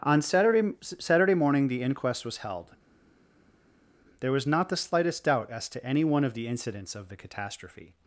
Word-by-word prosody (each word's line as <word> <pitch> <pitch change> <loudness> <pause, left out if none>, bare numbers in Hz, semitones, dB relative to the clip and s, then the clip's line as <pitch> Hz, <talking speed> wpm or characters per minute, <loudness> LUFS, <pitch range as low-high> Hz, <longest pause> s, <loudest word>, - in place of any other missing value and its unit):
On 150 +1 +5
Saturday 205 +8 +4
Saturday 180 +1 +3
morning 145 -4 +3
the 125 -1 -3
inquest 125 -2 -2
was 115 - -7
held. - - -9 1.5
There 130 +1 -2
was 135 0 0
not 160 +5 +2
the 185 - -3
slightest 170 -1 0
doubt 135 -7 +1
as 115 0 -7
to - - -12
any 140 +4 +1
one 145 -2 +2
of 130 - -2
the 115 +1 -8
incidents 115 -6 -7
of 100 -2 -14
the 100 - -17
catastrophe. 100 +1 -12
140 Hz, 180 wpm, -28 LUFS, 120-165 Hz, 1.5 s, On